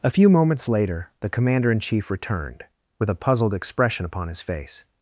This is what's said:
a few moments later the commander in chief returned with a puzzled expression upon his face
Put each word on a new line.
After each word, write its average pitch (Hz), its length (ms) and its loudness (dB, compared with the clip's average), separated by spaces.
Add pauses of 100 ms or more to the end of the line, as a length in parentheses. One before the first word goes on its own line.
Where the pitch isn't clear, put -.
a - 60 2
few 202 220 6
moments 160 400 4
later 92 500 -2
the 107 100 -4
commander 123 440 2
in 110 80 2
chief 107 280 -2
returned 82 580 -6 (340)
with 107 100 0
a 92 60 0
puzzled 113 360 0
expression 101 540 -2
upon 85 220 -8
his 82 140 -8
face 76 420 -8 (180)